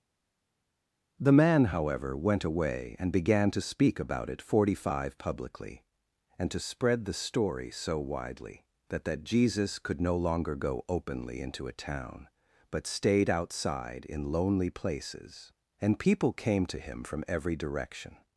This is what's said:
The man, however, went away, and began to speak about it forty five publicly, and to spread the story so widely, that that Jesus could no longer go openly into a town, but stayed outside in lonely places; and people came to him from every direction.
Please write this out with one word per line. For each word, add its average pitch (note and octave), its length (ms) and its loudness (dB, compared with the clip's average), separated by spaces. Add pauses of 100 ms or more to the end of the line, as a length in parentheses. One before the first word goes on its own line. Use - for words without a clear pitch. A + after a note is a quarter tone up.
(1200)
The C3+ 120 6
man, D3+ 340 8
however, D2 500 -2
went F#2+ 280 2
away, C2+ 560 -2
and F2+ 120 0
began G2+ 380 4
to F#2 120 -2
speak - 360 0
about B1+ 320 -4
it D2+ 100 -8
forty G2+ 440 2
five C#2 340 -4
publicly, B1+ 680 -8 (540)
and F2+ 140 -2
to F2+ 80 -4
spread A#2+ 460 0
the F#2 80 -4
story C2 580 -2
so D#2+ 260 -4
widely, B1 680 -8 (240)
that E2 160 -4
that D#2 180 -4
Jesus G#2 560 2
could - 200 -4
no F2 160 2
longer E2 380 0
go C#2 340 -4
openly B1+ 520 -4
into C2 260 -8
a B1 60 -8
town, C2+ 560 -10 (420)
but D#2 160 -4
stayed G2+ 440 4
outside C#2 760 -4
in D2 260 -4
lonely F#2 380 2
places; - 840 -8 (300)
and G#2 160 2
people F3+ 340 2
came G2 360 0
to C#2+ 100 -8
him A#1+ 240 -10
from D#2 260 -6
every E2 280 -2
direction. C#2+ 640 -6 (180)